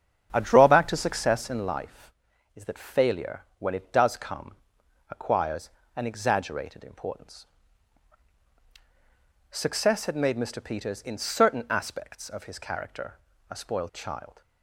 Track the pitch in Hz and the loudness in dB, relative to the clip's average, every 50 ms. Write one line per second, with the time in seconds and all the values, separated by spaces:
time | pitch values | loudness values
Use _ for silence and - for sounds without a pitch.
0 | _ _ _ _ _ _ - 117 110 - - 131 135 143 143 165 170 - 175 151 | _ _ _ _ _ _ -2 -2 0 8 10 10 10 12 10 6 6 2 -4 -4
1 | - - - - - 117 113 117 - - 131 113 101 95 80 67 - - - - | -4 -6 -6 -2 0 0 0 0 -2 -6 -6 -4 -4 -4 -4 -6 -8 -10 -18 -20
2 | - - _ _ _ _ _ _ _ _ _ - 101 - - - - - - 143 | -20 -20 _ _ _ _ _ _ _ _ _ -12 -12 -12 -12 -12 -14 -2 2 2
3 | 131 123 104 85 76 - - - - _ _ _ 101 95 92 95 - _ - 123 | 4 4 2 -2 -6 -10 -10 -12 -16 _ _ _ -4 -4 -4 -4 -8 _ 4 4
4 | 123 120 - - - - 85 76 - - - _ _ _ _ _ _ _ _ _ | 4 4 2 -4 -10 -12 -10 -12 -12 -16 -18 _ _ _ _ _ _ _ _ _
5 | _ _ - _ - - 117 95 82 78 78 82 - - _ _ _ _ _ - | _ _ -16 _ -2 0 2 2 2 0 -4 -6 -10 -14 _ _ _ _ _ -6
6 | 120 117 110 107 104 123 107 98 - - 76 71 71 78 - - - 67 - - | -6 -6 -8 -2 2 2 2 2 0 -4 -8 -8 -8 -10 -14 -20 -20 -20 -16 -10
7 | - 95 - - - - - - - _ _ _ _ _ _ _ _ _ _ _ | -10 -10 -10 -10 -16 -20 -20 -20 -20 _ _ _ _ _ _ _ _ _ _ _
8 | _ _ _ _ _ _ _ _ _ _ _ _ _ _ _ - _ _ _ _ | _ _ _ _ _ _ _ _ _ _ _ _ _ _ _ -20 _ _ _ _
9 | _ _ _ _ _ _ _ _ _ _ - - - - - - - 208 220 202 | _ _ _ _ _ _ _ _ _ _ -12 -6 -6 -4 -4 2 2 2 2 2
10 | - - 165 151 147 139 123 117 120 - - 123 - - 117 104 - 110 101 - | -2 -6 -2 0 0 0 0 0 -4 -6 -6 -12 -8 -8 -8 -6 -4 -6 -8 -8
11 | - 127 107 104 - - - - 226 214 - 123 117 - 113 104 - - - - | -8 -10 -10 -8 -8 -8 4 4 4 4 4 -2 -4 -2 -2 -2 -2 -4 -12 -12
12 | - - - - - - 107 101 - - 95 - - - 90 - - - _ - | -14 -14 -18 -18 -16 -12 -12 -12 -12 -12 -16 -14 -10 -8 -8 -8 -8 -10 _ -12
13 | - - - _ _ _ _ _ _ _ 92 - - - 117 95 85 85 - - | -12 -12 -12 _ _ _ _ _ _ _ -14 -14 -8 -6 -4 -4 -4 -6 -10 -12
14 | - - 76 57 - - _ - _ _ _ _ | -8 -8 -8 -8 -10 -16 _ -20 _ _ _ _